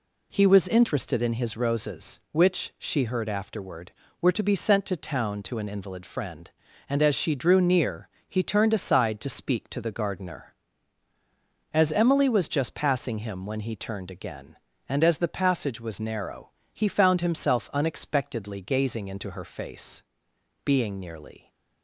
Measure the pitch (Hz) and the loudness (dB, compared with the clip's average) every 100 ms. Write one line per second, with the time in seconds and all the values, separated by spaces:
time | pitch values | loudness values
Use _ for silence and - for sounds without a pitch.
0 | _ _ _ - 196 190 - 226 240 139 | _ _ _ 2 6 6 6 2 4 2
1 | - 117 117 117 117 107 120 117 - 92 | 0 0 0 0 -4 -2 0 0 -4 -10
2 | - - _ 156 185 - - _ - 151 | -14 -20 _ 2 2 2 -10 _ -4 -2
3 | 117 123 107 101 - 107 95 85 90 _ | 0 -2 -2 -4 -4 -10 -8 -10 -12 _
4 | _ _ 175 175 202 202 - 202 - 175 | _ _ 2 2 0 0 4 2 2 -6
5 | - 139 110 104 - 117 104 104 98 92 | -2 -2 -2 -4 -4 -4 -4 -4 -6 -10
6 | 90 - 98 78 85 _ _ - - 143 | -8 -6 -6 -8 -16 _ _ -20 -4 2
7 | 151 139 - 139 160 185 180 180 113 85 | 2 2 -2 0 4 6 6 4 2 -4
8 | - _ _ 185 - 208 220 214 - 139 | -14 _ _ -2 2 2 4 2 2 4
9 | 113 110 131 - - 120 _ 127 110 104 | 4 0 -6 -6 -2 -2 _ -6 -6 -2
10 | 104 95 92 71 - _ _ _ _ _ | -4 -4 -8 -10 -14 _ _ _ _ _
11 | _ _ _ _ _ _ _ 160 156 156 | _ _ _ _ _ _ _ 2 2 4
12 | 233 277 277 220 160 147 123 - 147 127 | 4 4 4 2 2 -2 -2 0 0 0
13 | - 110 110 92 98 107 107 110 - 104 | -2 -4 -4 -6 -4 -4 -4 -6 -6 -8
14 | 90 87 101 71 67 - _ _ - 143 | -8 -10 -10 -10 -14 -20 _ _ -4 2
15 | 165 160 170 - 185 180 147 117 113 104 | 2 2 -4 0 0 0 -4 -4 -8 -4
16 | 110 110 87 - - _ _ - 208 - | -4 -2 -4 -8 -16 _ _ -4 -2 2
17 | 185 185 175 165 151 123 - 143 160 - | 2 4 0 -2 0 0 0 -2 -2 -4
18 | - 143 - 117 101 101 95 135 135 113 | -2 -2 -2 -8 -6 -8 -2 0 0 -2
19 | 98 98 101 92 85 - 82 - - - | -6 -6 -6 -8 -10 -8 -10 -10 -16 -18
20 | _ _ _ _ _ _ - 139 110 98 | _ _ _ _ _ _ 0 2 0 -4
21 | 90 80 73 - _ _ _ _ | -8 -10 -12 -18 _ _ _ _